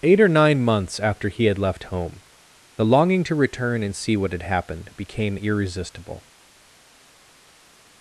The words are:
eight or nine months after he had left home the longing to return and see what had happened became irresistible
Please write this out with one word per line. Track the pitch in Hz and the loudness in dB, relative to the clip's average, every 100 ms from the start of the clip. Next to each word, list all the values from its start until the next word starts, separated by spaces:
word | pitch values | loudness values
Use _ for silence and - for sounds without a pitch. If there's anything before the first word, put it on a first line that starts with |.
eight | 147 196 | 4 6
or | 208 | 6
nine | 156 151 143 | 6 4 4
months | 120 107 92 - | 2 2 -2 -2
after | 107 101 104 | -2 -2 -4
he | - | 2
had | 110 98 | 2 2
left | 98 90 | -2 -2
home | - 92 85 - _ _ _ _ _ | -6 -6 -6 -10 _ _ _ _ _
the | - | -2
longing | 110 131 175 185 | 2 4 4 0
to | 165 156 | 0 0
return | 131 - 123 117 | 0 0 -4 -2
and | 101 | -4
see | 98 - 104 | -6 -2 -2
what | 98 | -2
had | 90 | -6
happened | 82 92 - 85 - - | -4 -4 -4 -12 -14 -14
became | 98 - 107 | -12 -6 -6
irresistible | 98 104 104 95 87 87 - 90 - _ _ _ _ _ _ _ _ _ _ _ _ _ _ _ _ _ _ | -4 -4 -2 -4 -6 -10 -14 -16 -18 _ _ _ _ _ _ _ _ _ _ _ _ _ _ _ _ _ _